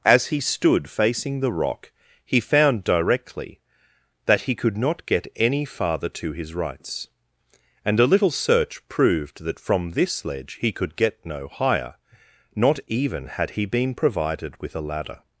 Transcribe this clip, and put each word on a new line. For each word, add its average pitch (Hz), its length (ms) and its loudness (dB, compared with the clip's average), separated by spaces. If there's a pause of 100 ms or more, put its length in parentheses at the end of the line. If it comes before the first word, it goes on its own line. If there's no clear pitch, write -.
As 120 240 6
he 151 120 -2
stood 117 500 0
facing 120 500 -2
the 131 120 0
rock 76 400 -4 (340)
he - 140 2
found 139 440 2
directly 90 760 0 (680)
that 107 160 4
he 127 140 -2
could 104 220 0
not 135 280 -2
get 90 300 0
any 135 300 0
farther 82 440 -2
to 80 220 -6
his 80 220 -8
rights, 78 540 -8 (760)
and 107 160 2
a 120 60 8
little 185 260 4
search - 560 0
proved 82 560 0
that 80 160 -4
from 87 320 -2
this 151 320 -2
ledge 67 380 -8
he 117 100 0
could 87 240 -6
get - 300 -2
no 71 220 -8
higher, 85 480 -2 (600)
not 120 320 2
even 110 400 -4
had 82 240 -4
he 104 140 -2
been 123 300 -2
provided 80 680 -2
with - 140 -8
a 82 60 -4
ladder. 76 400 -8 (180)